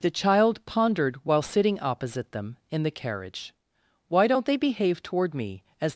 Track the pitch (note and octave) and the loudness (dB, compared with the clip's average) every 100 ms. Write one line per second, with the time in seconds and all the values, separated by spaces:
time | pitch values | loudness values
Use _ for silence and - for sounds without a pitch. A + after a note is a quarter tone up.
0 | F3 - G3 G3 A3+ A3 - A3+ A3+ F#3 | -2 0 4 6 4 2 -4 0 2 2
1 | C3+ C3 D#3 D3+ D3 G#3 G#3 G3 C#3 B2 | 0 -2 2 2 2 2 2 0 -4 -4
2 | B2+ B2 - G#2+ G#2 A#2+ _ D#3+ D#3 - | -6 -8 -8 -8 -8 -12 _ -4 -4 -4
3 | B2 G2+ F#2+ - - _ _ _ _ _ | -6 -6 -8 -14 -16 _ _ _ _ _
4 | _ F3 A3+ C4 C4 C#4 C#4+ A3+ F#3+ F3 | _ 2 4 2 0 0 0 0 0 0
5 | - F3+ F3+ C#3 G#2 F#2+ _ _ D#3 | -4 -2 -2 -2 -6 -10 _ _ -4